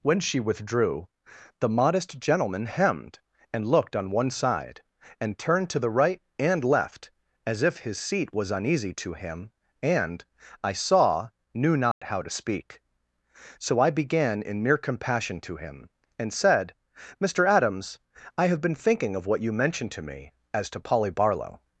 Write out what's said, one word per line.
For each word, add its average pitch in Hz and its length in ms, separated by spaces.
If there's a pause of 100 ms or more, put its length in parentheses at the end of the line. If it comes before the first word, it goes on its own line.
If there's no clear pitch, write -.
When 180 160
she 151 200
withdrew, 107 680 (500)
the 123 100
modest 143 480
gentleman 120 480
hemmed, 113 540 (340)
and 107 140
looked 147 280
on 98 140
one 120 220
side, 80 500 (380)
and 107 180
turned 175 320
to 147 100
the 120 120
right 143 280 (200)
and 160 240
left, 123 480 (340)
as 113 160
if 165 200
his 107 180
seat - 340
was 101 160
uneasy 104 460
to - 180
him, 85 380 (320)
and, 123 420 (380)
I 101 100
saw, 113 560 (240)
knew 147 240
not 120 280
how 95 180
to - 80
speak; - 500 (760)
so 120 200
I 147 120
began 139 500
in 104 220
mere 143 160
compassion 117 640
to 87 160
him, 71 300 (300)
and 110 160
said 113 400 (460)
"Mister 180 260
Adams, 120 540 (400)
I 180 80
have 175 140
been 165 140
thinking 156 400
of 92 120
what 107 140
you 113 120
mentioned 123 380
to 95 100
me, 69 320 (180)
as 104 200
to 101 80
Polly 107 320
Barlow." 85 500 (200)